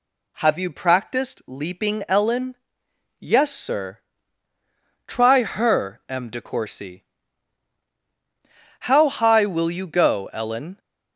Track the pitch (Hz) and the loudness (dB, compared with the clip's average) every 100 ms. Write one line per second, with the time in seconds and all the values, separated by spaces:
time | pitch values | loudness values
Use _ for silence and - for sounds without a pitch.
0 | _ _ _ - 156 151 185 - 175 180 | _ _ _ 0 0 0 -8 -2 2 2
1 | - 254 262 - - 131 165 180 208 214 | 2 -4 -4 -8 -16 -8 -8 -4 -4 -4
2 | - 196 214 247 254 - _ _ _ _ | 0 0 2 -2 -6 -12 _ _ _ _
3 | _ _ 143 226 285 - - 107 95 101 | _ _ 0 2 2 -4 -4 -4 -6 -12
4 | _ _ _ _ _ _ _ _ _ _ | _ _ _ _ _ _ _ _ _ _
5 | - - 247 269 214 - 233 165 98 107 | -12 2 4 4 2 -2 0 2 -2 -10
6 | - 131 120 117 - 123 107 - 98 90 | -8 -8 -6 -10 -6 -4 -4 -8 -12 -14
7 | _ _ _ _ _ _ _ _ _ _ | _ _ _ _ _ _ _ _ _ _
8 | _ _ _ _ _ _ _ _ - 277 | _ _ _ _ _ _ _ _ 2 4
9 | 311 - 226 226 208 165 165 175 185 175 | 4 2 4 4 2 0 -2 -2 -2 2
10 | 156 104 98 110 110 113 156 196 _ _ | 2 2 -6 -6 -6 -6 -8 -14 _ _
11 | _ | _